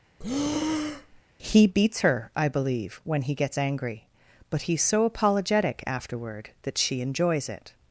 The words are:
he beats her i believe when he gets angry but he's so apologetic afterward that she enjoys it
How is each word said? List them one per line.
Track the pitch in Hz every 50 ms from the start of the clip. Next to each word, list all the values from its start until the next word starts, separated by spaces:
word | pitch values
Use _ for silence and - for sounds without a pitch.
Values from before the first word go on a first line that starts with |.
| _ _ _ _ - 214 262 285 294 294 294 302 311 311 320 302 302 302 294 285 - - - - _ _ _ _ -
he | - - 220 214
beats | 196 - 202 202 220 - -
her | - 170 127 120 113 - _
i | 156 156 147
believe | 135 143 131 135 127 117 101 82 - - _
when | 143 156 147
he | 127 131
gets | 143 - 147 127 -
angry | 143 139 139 139 135 131 120 107 107 _ _ _ _ _ _ - - - _
but | - 147
he's | - - 170 151
so | - - - 214 226
apologetic | 226 226 - 214 202 202 202 185 - 214 214 208 147 113 - -
afterward | - 131 123 - - 123 120 117 113 107 107 110 - _ _ -
that | 139 - -
she | - - 139 127
enjoys | 123 135 131 170 175 175 165 147 -
it | - 104 - - - - _ _ _